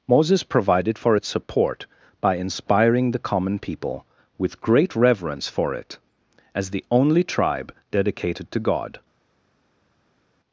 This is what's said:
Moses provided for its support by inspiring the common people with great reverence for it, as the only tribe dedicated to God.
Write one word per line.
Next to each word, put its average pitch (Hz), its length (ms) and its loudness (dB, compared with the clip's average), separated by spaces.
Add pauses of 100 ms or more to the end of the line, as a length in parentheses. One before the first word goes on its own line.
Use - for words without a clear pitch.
Moses 156 360 4
provided 98 540 0
for 117 180 2
its 104 140 0
support - 580 -2 (360)
by 95 140 2
inspiring 113 760 2
the 123 80 -6
common 98 400 -2
people 69 460 -8 (320)
with - 240 -4
great 135 340 2
reverence 98 520 0
for 76 260 -2
it, - 260 -12 (560)
as 98 140 -4
the 98 200 -6
only 151 340 4
tribe 71 500 -2 (180)
dedicated 95 600 -4
to 113 80 -4
God. 82 400 -4 (1500)